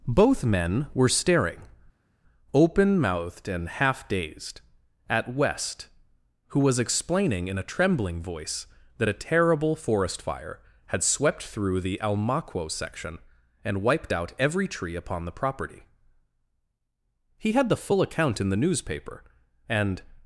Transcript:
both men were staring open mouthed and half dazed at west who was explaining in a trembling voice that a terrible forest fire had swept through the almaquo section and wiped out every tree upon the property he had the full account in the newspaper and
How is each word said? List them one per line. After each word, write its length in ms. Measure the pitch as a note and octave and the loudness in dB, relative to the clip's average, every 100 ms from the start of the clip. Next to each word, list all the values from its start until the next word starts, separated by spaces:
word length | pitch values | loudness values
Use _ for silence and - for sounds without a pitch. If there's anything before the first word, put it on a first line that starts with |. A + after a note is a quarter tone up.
| - | 4
both 360 | A#2+ A#3 C4+ | 6 6 6
men 440 | A#2+ F#2 E2+ G#2 D3+ | 2 2 2 0 -2
were 140 | B2 B2+ | 2 4
staring 520 | - - F3 E2+ - - - - _ _ _ _ _ _ | 4 2 2 2 -4 -18 -20 -20 _ _ _ _ _ _
open 460 | C3+ E3 F3+ G3 G3 | 4 6 6 4 4
mouthed 480 | A2 F2+ E2+ - - | 2 0 -4 -8 -6
and 220 | F2+ F2 | -4 -4
half 360 | - C3+ B2+ - | 0 0 0 -4
dazed 520 | G2 D#2 - - - _ _ _ _ - | -4 -4 -10 -16 -16 _ _ _ _ -2
at 240 | A2+ A#2 | -2 -2
west 560 | C3 C3 - - - - - _ _ _ _ _ | -2 -2 -2 -8 -10 -18 -20 _ _ _ _ _
who 120 | C#3+ | 2
was 180 | C#3 B2 | 2 2
explaining 720 | A#2 - - F3+ G3 F#2 F2+ | 0 -2 0 0 2 0 -2
in 100 | F#2+ | -6
a 60 | |
trembling 580 | - - F#3+ D#3+ F#2+ E2+ | -6 0 2 2 0 -4
voice 460 | F2 D#2+ D#2 - - - - - | -8 -8 -8 -10 -12 -20 -20 -2
that 120 | G#2+ | -2
a 60 | |
terrible 600 | G2+ - E3 E3+ D#3 D#3 | -2 0 2 4 2 0
forest 460 | D#3 - G#2+ F2+ - | -2 0 0 0 -4
fire 400 | - C2+ E2 - - _ - | -8 -8 -10 -16 -20 _ -6
had 160 | G2+ | -2
swept 400 | - - C#3+ - | -2 2 0 0
through 380 | - A2 G2 F#2 | -10 -2 0 0
the 180 | F#2 G2 | -2 -4
almaquo 680 | G#2+ G#2 G#2+ C#3+ - - D#2+ | -2 0 0 -2 -4 -8 -6
section 500 | - D#2 - D#2+ D#2+ - _ _ _ | -8 -8 -10 -12 -12 -20 _ _ _
and 200 | G#2+ G2 | -4 0
wiped 300 | G#2+ D#3+ - | 0 0 0
out 220 | F2 E2+ - | -4 -4 -2
every 300 | C#3 F3+ G3 | 0 0 -4
tree 280 | - F2 E2+ | -6 -6 -6
upon 300 | - F2+ E2+ | -6 -6 -6
the 60 | |
property 520 | - C3+ C3+ D#2+ - - _ _ _ _ _ _ _ _ _ _ _ _ _ _ _ | -4 -6 -4 -10 -10 -20 _ _ _ _ _ _ _ _ _ _ _ _ _ _ _
he 140 | G#3+ | 0
had 180 | A#3 B3 | 2 2
the 60 | D#3 | 0
full 260 | - G3 | 2 2
account 380 | E3 - D#3 - | 2 2 0 2
in 100 | G2 | 0
the 120 | F#2+ | 2
newspaper 640 | D#3 F3 - D2 - - - _ _ _ - | 0 0 -4 -8 -10 -18 -20 _ _ _ -4
and 340 | A2 G2+ F#2 - - | 0 0 -2 -8 -20